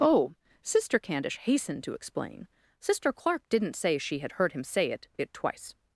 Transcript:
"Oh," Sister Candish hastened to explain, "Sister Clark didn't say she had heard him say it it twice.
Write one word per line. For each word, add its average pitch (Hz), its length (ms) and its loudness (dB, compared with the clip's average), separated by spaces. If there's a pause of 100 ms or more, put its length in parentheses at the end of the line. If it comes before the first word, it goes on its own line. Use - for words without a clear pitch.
"Oh," 220 300 6 (300)
Sister - 340 2
Candish 143 400 -2
hastened - 460 0
to - 100 -6
explain, - 540 -8 (320)
"Sister 302 340 0
Clark - 360 -2
didn't 208 260 2
say 160 240 2
she 143 180 -4
had 139 240 -4
heard 180 120 2
him 131 100 -4
say 170 260 0
it 113 180 -6 (120)
it - 120 -4
twice. - 440 -6 (200)